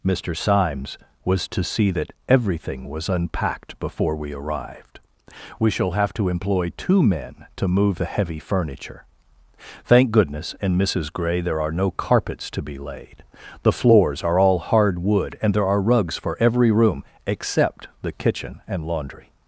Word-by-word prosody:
"Mister 95 -2 -1
Symes 85 -6 0 0.3
was 95 -1 0
to 90 - -3
see 100 +4 +1
that 90 - -4
everything 90 - +1
was 80 +3 -6
unpacked 85 -3 -3
before 80 - -2
we 75 -1 -7
arrived. 70 -1 -8 0.6
We 110 - +4
shall 95 -3 -1
have 100 +2 0
to 105 -4 -1
employ 90 0 -1
two 190 -1 +3
men 90 - -1
to 95 - -1
move 95 0 +2
the 90 - -2
heavy 85 -3 -3
furniture. 75 -5 -5 0.8
Thank 125 0 +6
goodness 85 -8 +1
and 95 -3 +1
Missus 90 -5 0
Gray, 85 +2 -2
there 80 -3 -2
are 75 0 -2
no 95 +3 0
carpets - - 0
to - - -5
be 70 -1 -9
laid. 70 +1 -13 0.4
The - - +5
floors 105 -12 +5
are 85 +2 +2
all 95 -2 +5
hard 100 0 +2
wood 100 0 0
and 105 -2 +2
there 105 -1 +1
are 100 +1 +2
rugs 105 -5 +2
for 80 0 -5
every 120 0 +4
room 105 -10 +3 0.2
except - - -1
the - - -5
kitchen - - -3
and 85 -5 -4
laundry." 80 -4 -6
90 Hz, 165 wpm, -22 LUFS, 80-100 Hz, 0.8 s, Thank